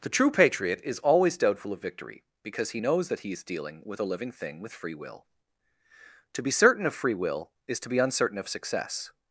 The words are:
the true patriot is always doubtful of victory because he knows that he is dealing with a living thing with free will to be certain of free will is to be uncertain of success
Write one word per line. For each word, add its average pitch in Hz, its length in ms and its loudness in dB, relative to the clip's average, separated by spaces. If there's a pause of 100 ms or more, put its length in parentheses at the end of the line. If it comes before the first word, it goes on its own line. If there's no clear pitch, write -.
the - 80 -6
true 277 220 4
patriot 101 520 4
is 127 160 -4
always 170 380 4
doubtful 104 340 2
of 92 80 -6
victory 71 440 -10 (180)
because 107 300 -6
he 117 100 -6
knows 156 300 0
that 117 120 -4
he 101 120 -6
is 87 120 -8
dealing 78 400 -8
with 101 160 -10
a 110 40 -2
living 98 280 -4
thing 80 300 -10
with 110 100 -12
free 82 220 -10
will 69 320 -14 (1080)
to 127 100 -4
be 135 80 0
certain 214 340 6
of 151 80 2
free 120 220 0
will 82 360 -4 (160)
is 123 120 -4
to - 100 -10
be 123 80 2
uncertain 127 400 2
of 95 100 -6
success - 640 -6 (200)